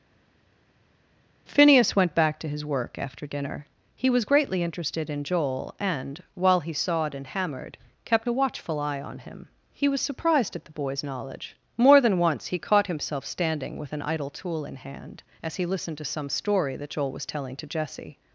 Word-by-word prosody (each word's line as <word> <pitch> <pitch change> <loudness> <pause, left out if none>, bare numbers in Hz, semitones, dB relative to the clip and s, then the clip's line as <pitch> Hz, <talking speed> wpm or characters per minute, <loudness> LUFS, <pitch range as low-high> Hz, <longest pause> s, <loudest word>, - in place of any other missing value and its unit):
Phineas 285 -4 +8
went 185 -5 +3
back 155 -1 +2
to 155 - -5
his 150 0 -5
work 135 -5 -3
after 135 +1 -7
dinner. 145 0 -6 0.3
He 260 - +1
was 245 -3 +3
greatly 275 -8 +3
interested 165 -2 -3
in 145 -1 -3
Joel, 145 -4 -2
and, 165 -5 -3
while 185 -1 +4
he 165 0 -6
sawed 155 -1 -1
and 135 0 -9
hammered, 155 -4 -5 0.3
kept 225 +1 +1
a 240 - +1
watchful 240 - -1
eye 145 -1 -3
on - - -10
him. - - -15 0.3
He 285 - +2
was 275 -1 0
surprised 285 - +1
at - - -10
the 160 - -20
boy's 140 -1 -4
knowledge. 135 -1 -8 0.2
More 280 +4 +9
than 215 -8 +3
once 170 -3 +1
he 180 - -2
caught 205 +2 +3
himself 150 -5 -4
standing 160 -5 -3
with 150 -1 -9
an 150 -1 -4
idle 150 -2 -3
tool 160 0 -5
in 140 - -10
hand, 135 +1 -12 0.2
as 160 -1 -5
he 180 -2 -1
listened 170 -4 -4
to 150 - -8
some 145 0 -4
story 190 -6 0
that 145 0 -9
Joel 140 -3 -2
was - - -7
telling 135 -3 -6
to 150 +2 -9
Jesse. 155 0 -6
160 Hz, 190 wpm, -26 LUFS, 145-190 Hz, 0.3 s, More